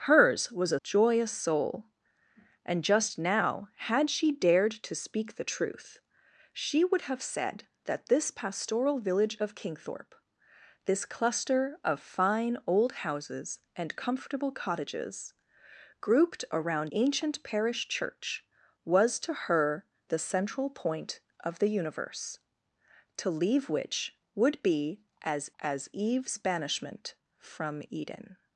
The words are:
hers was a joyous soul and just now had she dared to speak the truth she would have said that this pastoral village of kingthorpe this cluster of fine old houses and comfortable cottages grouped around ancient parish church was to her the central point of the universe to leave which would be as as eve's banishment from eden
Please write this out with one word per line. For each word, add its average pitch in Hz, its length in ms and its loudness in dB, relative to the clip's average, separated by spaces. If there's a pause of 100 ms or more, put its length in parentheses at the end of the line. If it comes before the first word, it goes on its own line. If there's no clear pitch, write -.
hers 226 460 6
was 180 200 0
a 143 120 2
joyous 226 480 4
soul - 560 -2 (760)
and 170 200 0
just 214 340 2
now 185 520 0 (200)
had 285 180 2
she 311 240 2
dared 196 400 4 (120)
to - 100 -8
speak 220 400 -6
the - 100 -10
truth - 540 -6 (560)
she - 300 0
would 359 260 2
have 254 140 -4
said - 400 -6 (220)
that - 200 -4
this 294 240 4
pastoral 240 680 -2
village 208 400 0
of 208 160 -4
kingthorpe - 580 -10 (680)
this 190 220 0
cluster 262 800 0
of 143 160 0
fine 220 560 0 (100)
old 214 240 4 (160)
houses 147 520 -6 (180)
and 165 180 -6
comfortable 262 560 -4
cottages 151 800 -6 (680)
grouped 302 500 4
around 156 420 0
ancient 277 520 0
parish 220 460 -2
church - 560 -6 (400)
was 196 340 4
to 320 140 -6
her 160 500 0 (240)
the 160 100 0
central 208 520 -2
point 160 500 -6 (220)
of 175 180 -6
the 208 80 4
universe - 720 -4 (800)
to - 120 0
leave 190 380 2
which - 480 -2 (180)
would 262 280 2
be 156 400 0 (200)
as 147 380 -4
as 143 320 -4
eve's 240 460 -2
banishment - 800 -4 (240)
from 147 500 -8
eden - 460 -10 (200)